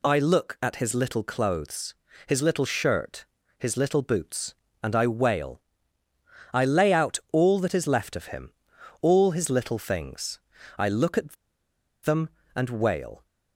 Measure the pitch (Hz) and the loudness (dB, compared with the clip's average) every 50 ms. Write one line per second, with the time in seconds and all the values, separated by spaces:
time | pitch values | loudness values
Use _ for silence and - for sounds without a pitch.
0 | - 143 143 147 143 156 185 160 - - - _ - 120 - - 127 110 120 123 | 2 2 2 2 4 4 2 2 0 -2 -8 _ -4 -4 -2 -2 -4 -2 0 -2
1 | 131 120 - 117 101 - - - 113 101 90 80 73 - - - - - - _ | -2 -2 -4 -6 -6 -4 -4 -2 -2 0 -2 -2 -6 -8 -10 -12 -12 -12 -14 _
2 | _ _ - - - - 143 127 143 165 156 - 135 - - - - 147 110 82 | _ _ -20 -20 -4 -2 -2 2 2 0 2 0 -2 -2 -2 0 2 2 2 2
3 | - - - - - _ _ _ _ _ _ _ - 120 - 123 139 135 - 147 | -2 -6 -14 -20 -20 _ _ _ _ _ _ _ -6 -4 -2 -2 -2 0 0 -2
4 | 127 - 120 92 80 _ - - - - - _ _ _ _ _ - 110 104 113 | 0 0 -2 -2 -2 _ -10 -10 -10 -10 -12 _ _ _ _ _ -4 -2 0 2
5 | 120 123 110 113 127 123 104 82 71 65 62 _ _ _ _ _ _ _ _ _ | 2 0 0 2 2 2 2 0 -4 -8 -12 _ _ _ _ _ _ _ _ _
6 | _ _ _ _ _ _ - - - - - 127 131 131 143 170 202 202 180 160 | _ _ _ _ _ _ -20 -20 -16 -4 0 0 2 4 4 4 4 6 4 4
7 | 151 123 - - _ _ - 160 170 185 196 196 180 175 - 185 160 151 135 117 | 2 0 -4 -12 _ _ 2 4 4 4 4 2 0 -2 -2 -2 0 0 0 0
8 | - - - 85 - - - 67 65 - _ _ _ _ _ _ - - - _ | 0 -4 -10 -12 -10 -10 -12 -12 -12 -16 _ _ _ _ _ _ -20 -20 -10 _
9 | - 165 180 190 196 190 160 180 165 - 131 123 - - 120 107 - - 101 85 | 4 4 6 6 6 4 2 -2 -2 0 0 0 0 -2 -6 -6 -2 -4 -4 -4
10 | 73 67 - - - - - _ _ _ _ - - - - - 101 101 101 113 | -4 -10 -12 -10 -10 -10 -12 _ _ _ _ -20 -20 -18 -6 -2 -2 0 2 0
11 | 151 170 - 226 - 147 - _ _ _ _ _ _ _ _ _ _ _ _ _ | 0 0 0 -2 -4 -4 -20 _ _ _ _ _ _ _ _ _ _ _ _ _
12 | - - 156 160 160 156 _ _ _ _ _ 123 127 123 120 107 113 110 90 73 | -2 0 0 0 -2 -4 _ _ _ _ _ -4 -4 -4 -2 0 0 0 0 0
13 | 64 55 - - _ _ _ _ _ _ _ | -6 -12 -16 -18 _ _ _ _ _ _ _